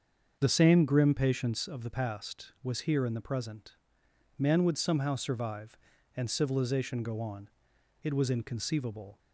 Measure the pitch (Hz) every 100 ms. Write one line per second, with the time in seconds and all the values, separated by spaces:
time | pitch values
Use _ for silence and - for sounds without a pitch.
0 | _ _ _ _ 135 - 165 175 143 143
1 | 147 139 131 127 123 113 - 127 117 -
2 | 123 104 - - - _ 127 120 - 147
3 | 123 113 - 135 113 107 - _ _ _
4 | _ _ _ - 139 165 175 156 - 156
5 | 143 135 - 117 117 107 110 - _ _
6 | _ - 120 - 143 135 123 135 123 120
7 | 110 110 113 101 104 _ _ _ _ _
8 | 156 139 131 123 - 117 - 156 123 104
9 | 98 - _